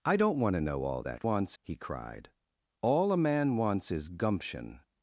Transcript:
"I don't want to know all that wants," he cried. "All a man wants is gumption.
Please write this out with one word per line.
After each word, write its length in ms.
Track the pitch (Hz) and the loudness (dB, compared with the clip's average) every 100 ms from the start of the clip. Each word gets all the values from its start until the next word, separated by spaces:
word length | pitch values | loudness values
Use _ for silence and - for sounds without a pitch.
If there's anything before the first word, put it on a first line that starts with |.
"I 140 | 151 196 | 2 4
don't 220 | 214 151 | 4 4
want 160 | 110 | 2
to 60 | 90 | 2
know 220 | 76 69 | 0 0
all 200 | 67 64 | -2 -2
that 240 | 65 58 | -6 -4
wants," 360 | 113 104 98 - | 0 0 -2 -6
he 140 | - 78 | -10 -10
cried. 540 | - 65 58 55 - _ _ _ _ _ | -8 -10 -10 -14 -18 _ _ _ _ _
"All 320 | 113 147 196 | 2 2 2
a 40 | 185 | 2
man 400 | 151 147 143 117 | 2 2 2 2
wants 360 | 110 98 - | 2 0 -2
is 160 | 82 76 | -6 -6
gumption. 720 | 87 110 98 - 65 57 60 _ _ | -2 0 0 -4 -10 -12 -14 _ _